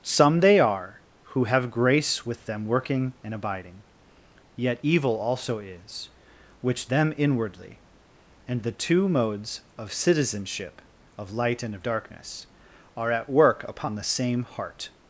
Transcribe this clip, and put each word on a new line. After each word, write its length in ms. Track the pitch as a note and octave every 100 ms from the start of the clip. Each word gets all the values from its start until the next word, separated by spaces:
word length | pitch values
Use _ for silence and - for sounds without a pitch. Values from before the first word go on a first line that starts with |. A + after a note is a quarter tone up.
Some 380 | - - D3 E3
they 200 | F#3+ G3+
are 420 | B2 G2 F#2 - - _
who 200 | - C3
have 260 | A2+ B2+ B2
grace 540 | A#2 B2 D3 D3+ -
with 200 | A#2+ A#2
them 200 | - G#2+
working 480 | G#2+ B2 B2+ C3+ C3 -
and 100 | G#2+
abiding, 500 | A2 G#2 F#2+ F2+ F#2 - _ - - - - _
yet 260 | - B2 A#2+
evil 360 | C#3+ E3+ C#3 A2
also 420 | A2 B2+ - A2+
is 500 | G2 F2+ F2+ - - - - - - -
which 260 | B2 B2 -
them 260 | C3 D#3 D3+
inwardly, 640 | C#3+ B2+ A2 F2+ F#2 - - _ _ _ _ - -
and 160 | B2
the 80 | A2+
two 380 | - - E3+ G3
modes 520 | D3 A2+ G#2 A2 - _ -
of 160 | G#2+
citizenship, 880 | - - D#3+ C3+ G#2 F#2+ - F2+ - - _ - -
of 140 | G2
light 320 | A2 A#2+ A#2+
and 120 | A#2
of 100 | G2
darkness, 640 | A#2+ A2+ - - - - - - - - - -
are 160 | A2+
at 160 | A#2 B2+
work 360 | C3+ C#3+ - -
upon 280 | - C3+ G#2
the 80 |
same 400 | - - B2 B2
heart. 460 | A#2+ - F2+ - - _